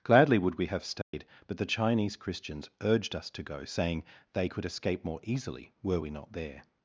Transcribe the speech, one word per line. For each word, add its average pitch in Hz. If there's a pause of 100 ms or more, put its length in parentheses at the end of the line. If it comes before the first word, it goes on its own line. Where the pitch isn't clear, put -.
Gladly 123
would 90
we 90
have 87
stayed, - (220)
but 101
the 104
Chinese 110
Christians - (120)
urged 107
us 80
to -
go, 71
saying 85 (260)
they 92
could 92
escape 90
more 80
easily 90 (100)
were 92
we 78
not 76
there. 76 (180)